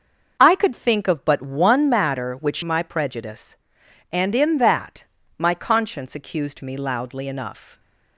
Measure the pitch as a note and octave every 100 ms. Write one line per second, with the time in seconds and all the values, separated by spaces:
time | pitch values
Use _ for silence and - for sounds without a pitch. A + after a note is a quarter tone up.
0 | _ _ _ _ D4 F#4+ G4 A#3+ B3 G#3+
1 | G3 D#3+ - D3 C#3 C#3 F#3 C4+ D4 A#3
2 | D#3 C3 B2 B2+ D3+ - E3+ D#3+ F3 E3
3 | C#3+ B2 A2 G#2+ - - _ _ _ _
4 | _ F3+ F#3+ A#3 D4+ D#4 A#3 C#3+ A2 -
5 | _ _ _ _ E3+ F3 - A3+ A3 -
6 | C3 D3 - D#3+ C#3+ - C3+ C3+ C#3 B2
7 | B2 C3+ C3+ C3+ A2 - - - _ _
8 | _